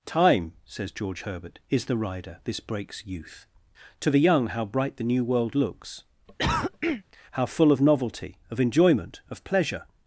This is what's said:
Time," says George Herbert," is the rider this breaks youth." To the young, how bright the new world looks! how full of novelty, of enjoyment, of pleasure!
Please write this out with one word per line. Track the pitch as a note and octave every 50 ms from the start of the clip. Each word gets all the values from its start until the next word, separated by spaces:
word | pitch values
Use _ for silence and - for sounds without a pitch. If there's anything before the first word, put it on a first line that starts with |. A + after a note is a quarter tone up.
| _
Time," | - - D#3+ F3 F3+ C#3+ G2 E2+ E2 - - _
says | - - - G2+ F#2
George | _ - G#2+ F#2+ F#2 -
Herbert," | - G#2+ F#2 F2 F2 F2 _ - _ _
is | C#3 B2 -
the | - B2+
rider | A2+ A2 G2 F#2 F#2 F2 E2 E2 - _
this | - A2 -
breaks | _ - A2+ G#2 G2+ - - - -
youth." | G2+ F#2 E2+ - - - - - _ _ _ _ _ _ _ - - _ _
To | - D3+
the | C3+
young, | C#3 D3 F#3 F3 C#3+ A#2+
how | G#2 - A2+ A2+
bright | G2+ A2 C3+ C3+ C#3 -
the | - B2
new | A#2 B2 B2+ B2
world | A#2 B2+ A#2+ A#2 A2+ G#2
looks! | C#3+ C3+ F#2 - _ - - - - _ _ _ _ _ - - _ - - A#3 A#3 - - - _ - E4 D4 G#3 _ _ _ _ - _
how | - - B2+
full | - - - E3 D3+
of | C#3+ B2+
novelty, | C#3 D3 D3+ B2+ B2+ A2+ - - F#2 E2 - _ _ _
of | A#2 A2
enjoyment, | C3 A#2+ A2+ D3 F3 F3+ D3+ G2+ E2+ - - - _ _
of | G#2+ - _
pleasure! | - F#3+ F#3+ D#3+ - - F2+ - _ _ _ _